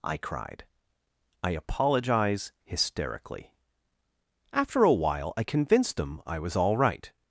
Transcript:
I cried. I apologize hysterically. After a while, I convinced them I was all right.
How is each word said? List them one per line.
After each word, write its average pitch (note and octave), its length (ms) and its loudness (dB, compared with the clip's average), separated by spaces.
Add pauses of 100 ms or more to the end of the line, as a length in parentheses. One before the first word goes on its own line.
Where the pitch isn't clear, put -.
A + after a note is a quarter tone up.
I D#2 140 -6
cried. - 480 -10 (760)
I F2+ 80 0
apologize A#2 1000 0 (120)
hysterically. - 880 -6 (1000)
After D#3+ 300 2
a E3 100 8
while, D2+ 440 0
I A#2 60 -2
convinced D3+ 540 2
them C#2+ 280 -4
I - 140 -4
was E2 160 -4
all G2 220 4
right. A#2+ 340 0 (180)